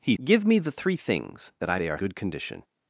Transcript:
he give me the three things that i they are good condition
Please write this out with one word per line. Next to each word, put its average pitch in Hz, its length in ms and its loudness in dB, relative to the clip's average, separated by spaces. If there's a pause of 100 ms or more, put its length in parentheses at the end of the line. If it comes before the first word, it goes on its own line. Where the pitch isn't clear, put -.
he 120 220 4
give 202 220 4
me 220 140 6
the 156 120 -2
three 185 240 -2
things - 640 -4
that 85 100 -2
i 90 100 0
they 87 140 0
are 82 80 -2
good 95 200 -4
condition - 500 -8 (240)